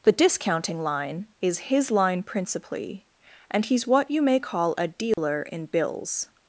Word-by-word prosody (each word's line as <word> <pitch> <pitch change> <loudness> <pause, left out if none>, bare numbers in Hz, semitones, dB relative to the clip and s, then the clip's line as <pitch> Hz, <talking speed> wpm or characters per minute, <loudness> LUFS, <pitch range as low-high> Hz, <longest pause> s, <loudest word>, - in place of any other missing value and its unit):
The 215 - +9
discounting 190 - +2
line 150 +5 -3
is 180 +4 -1
his 270 -2 +2
line 185 -3 +3
principally, 195 +1 -6 0.4
and 205 +2 +1
he's 250 0 +1
what 270 +3 +4
you 305 +1 +1
may 260 -2 +5
call 170 -7 -1
a 175 - 0
dealer 165 -6 -1
in 165 -2 -9
bills. 160 0 -2
190 Hz, 155 wpm, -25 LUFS, 165-250 Hz, 0.4 s, The